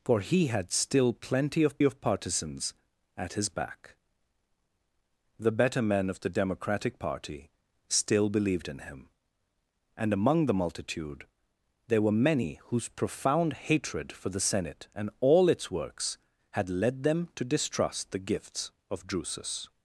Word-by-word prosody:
For 120 -4 +4
he 170 - +3
had 95 -7 -3
still 125 0 +4
plenty 140 - 0
of 145 -1 +1
of 140 -1 +2
partisans 85 - -1 0.4
at - - -7
his 105 0 0
back: 90 - -9 1.4
the 115 +1 +2
better 125 +3 +2
men 100 -3 +1
of 95 - -9
the 100 - -2
Democratic 100 +2 -2
party - - -7 0.4
still 105 0 +4
believed 100 -7 0
in 70 - -10
him, 65 -3 -15 0.9
and 110 -1 0
among 150 +11 +4
the 95 - +2
multitude 80 -4 -5 0.6
there 110 -2 +4
were 110 +6 +4
many 135 -7 0
whose 120 -2 -2
profound 150 +7 0 0.2
hatred 155 - 0
for - - -7
the - - 0
Senate - - -2
and 105 +1 -5
all 175 +7 +8
its - - +1
works - - -4 0.3
had 100 -3 -2
led 120 +9 0
them 165 +3 +1
to 125 - -3
distrust 150 +4 -1
the 100 - -4
gifts 95 - -4 0.2
of - - -7
Drusus. - - -4
110 Hz, 145 wpm, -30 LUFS, 95-135 Hz, 1.4 s, all